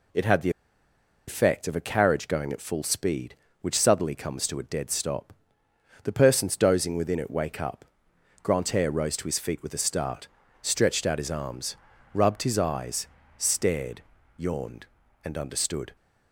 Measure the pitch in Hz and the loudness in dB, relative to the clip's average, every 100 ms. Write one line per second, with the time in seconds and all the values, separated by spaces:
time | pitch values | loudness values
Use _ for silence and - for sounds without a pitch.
0 | _ 87 98 95 87 - _ _ _ _ | _ -2 4 4 4 -2 _ _ _ _
1 | _ _ - - 101 - - 82 - 107 | _ _ -14 2 2 2 -4 -4 -2 4
2 | 101 73 - 80 71 - - 82 - - | 4 4 0 -4 -2 -6 -6 -6 -2 -2
3 | 95 73 64 - _ _ 92 - - 101 | -2 -4 -6 -16 _ _ -4 2 4 4
4 | 82 69 - 65 - 71 65 78 69 - | 2 -4 -8 -6 -6 -6 -4 -6 -4 -4
5 | 80 69 - - _ _ _ _ _ - | -2 -6 -8 -20 _ _ _ _ _ -10
6 | - 98 135 - 98 - 98 92 85 85 | -6 6 6 6 -2 4 6 6 2 -2
7 | 82 85 - 78 78 - 76 - - _ | -2 -2 -2 -4 -4 -6 -8 -8 -20 _
8 | _ _ _ _ - 92 90 104 82 78 | _ _ _ _ 0 0 2 0 0 0
9 | 78 - 80 - - 80 73 76 - 85 | -2 -4 -4 -4 -4 -6 -6 -4 -2 -2
10 | 67 62 - _ _ _ - - 110 - | -4 -6 -14 _ _ _ -6 2 2 2
11 | 92 76 71 78 69 62 - - _ _ | -2 -2 -4 -4 -6 -8 -10 -10 _ _
12 | _ 98 104 104 131 107 85 69 62 - | _ 2 4 4 -2 0 0 -2 -6 -8
13 | - _ _ _ - - 98 80 64 57 | -8 _ _ _ -2 2 2 0 -4 -10
14 | _ _ _ - 87 78 60 58 - _ | _ _ _ -6 -4 -4 -6 -12 -20 _
15 | _ _ 82 76 69 - - 78 64 - | _ _ -8 -6 -6 -4 -4 -4 -8 -14
16 | _ _ _ | _ _ _